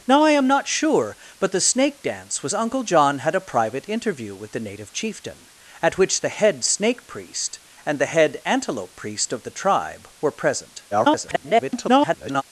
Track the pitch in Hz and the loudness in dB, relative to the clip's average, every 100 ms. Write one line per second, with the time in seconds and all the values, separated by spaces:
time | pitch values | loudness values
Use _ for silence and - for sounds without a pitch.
0 | - 277 311 294 262 277 - - 311 214 | 4 4 6 4 4 2 0 -2 2 2
1 | 107 - - - 190 190 - 247 285 - | 0 -8 -20 -4 -2 0 0 2 0 0
2 | 131 98 98 - 139 208 226 262 226 170 | -8 -8 -8 -8 -4 -2 -2 -4 2 4
3 | 143 143 143 185 185 127 113 127 - 220 | 4 2 -2 -2 -2 -2 0 -4 -6 -4
4 | 233 143 107 95 107 123 107 101 104 - | -4 -6 -10 -10 -10 -8 -8 -12 -12 -8
5 | 220 190 - 71 - - - - 165 - | -8 -8 -14 -16 -20 -20 -20 -2 -2 2
6 | 185 - 143 - 208 143 - - 214 247 | 0 2 -4 2 2 2 -2 0 0 -2
7 | - 107 87 - - - - - - 143 | -8 -16 -12 -8 -8 -10 -20 -10 -6 -2
8 | 143 160 151 - 170 254 254 135 92 - | 0 4 2 2 -2 -2 -2 -6 -8 -10
9 | 107 104 - 123 117 - 196 170 78 82 | -10 -6 -6 -6 -8 -2 0 0 -2 -12
10 | - - 151 - 156 123 - - - 104 | -20 -4 -4 0 -2 -2 -8 -20 -2 2
11 | 277 311 - - - 220 135 240 - 262 | 4 2 -2 -6 2 0 0 -6 2 4
12 | 285 165 - 139 - | 4 -2 -2 -6 -4